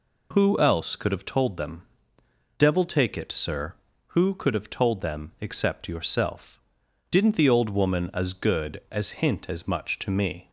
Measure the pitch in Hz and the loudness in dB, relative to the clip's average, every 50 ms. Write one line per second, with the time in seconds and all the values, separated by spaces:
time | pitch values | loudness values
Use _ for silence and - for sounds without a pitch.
0 | _ _ _ _ _ _ - 202 202 202 208 - 147 139 98 82 - - - - | _ _ _ _ _ _ 2 2 4 4 2 4 4 4 4 2 0 -6 -10 -4
1 | - 101 95 92 - - - 135 131 117 90 82 76 73 78 87 - _ _ _ | -2 -2 -2 -2 -6 -4 0 0 0 0 -2 -6 -8 -8 -8 -14 -18 _ _ _
2 | _ _ _ _ _ _ _ _ _ _ _ _ 143 151 151 180 180 - - 156 | _ _ _ _ _ _ _ _ _ _ _ _ 4 4 6 2 0 0 2 0
3 | 127 110 - 87 78 - - - - - 78 71 73 82 - _ _ _ _ _ | 0 0 -2 -8 -8 -6 -4 -4 -4 -2 -4 -4 -6 -8 -10 _ _ _ _ _
4 | _ _ - 170 180 190 190 - - 143 110 104 - - - - 127 120 113 95 | _ _ 0 2 2 2 -2 -2 -2 -2 -2 -2 -6 -6 -2 0 0 0 0 -2
5 | - 82 76 76 76 87 _ _ 107 101 - - - 92 80 - - - 85 82 | -4 -6 -6 -6 -10 -12 _ _ -8 -6 -4 0 0 -2 -2 -2 -8 -8 -8 -4
6 | - - - 123 104 82 - - - - - _ _ _ _ _ _ _ _ _ | -2 -2 0 0 0 -2 -4 -10 -18 -20 -20 _ _ _ _ _ _ _ _ _
7 | _ _ - 185 202 220 208 - 151 135 120 120 120 107 98 101 95 92 92 90 | _ _ 2 4 4 4 4 4 4 6 6 4 2 2 0 0 2 2 2 0
8 | 87 87 - 92 92 92 92 - - 110 92 82 76 76 76 - _ _ - 104 | -2 -2 -2 -2 -2 -2 -4 0 0 0 2 2 -2 -4 -8 -12 _ _ -6 -4
9 | 104 - - - - 151 110 - - - 87 85 - - 90 78 - - - - | -4 -4 -2 0 0 0 0 -2 -4 -8 -8 -6 -2 -2 -2 -2 -2 -6 -8 -6
10 | - - 95 98 101 87 85 90 - _ | -4 -2 -2 0 0 -2 -4 -8 -14 _